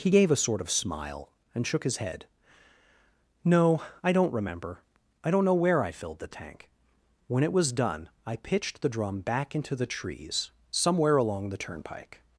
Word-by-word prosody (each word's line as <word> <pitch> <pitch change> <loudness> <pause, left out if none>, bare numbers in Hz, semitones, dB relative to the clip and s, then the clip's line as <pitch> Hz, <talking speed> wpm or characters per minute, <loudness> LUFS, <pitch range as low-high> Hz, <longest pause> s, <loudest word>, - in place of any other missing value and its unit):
He 190 - +2
gave 195 -3 +7
a 140 - +5
sort 110 -6 +1
of 85 -1 -5
smile 75 -6 -2 0.2
and 120 +1 -2
shook 155 -1 -1
his 135 -5 0
head. - - -8 1.2
"No, 170 -2 +5 0.2
I 180 +1 +3
don't 185 -2 +4
remember. 95 -7 -6 0.5
I 165 - +1
don't 195 0 +4
know 185 -2 +4
where 175 -3 +4
I - - -5
filled - - -12
the - - -12
tank. - - -16 0.6
When 125 +4 +1
it 155 - +1
was 175 -9 +3
done 85 - -2 0.2
I 115 0 -6
pitched 190 - -3
the 145 -6 -1
drum 100 -3 -3
back 135 +9 -3
into 145 -2 -3
the 125 -2 -3
trees, - - -4 0.2
somewhere 155 -4 +4
along 100 -5 -1
the 95 - -7
turnpike." - - -11
135 Hz, 185 wpm, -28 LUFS, 105-170 Hz, 1.2 s, gave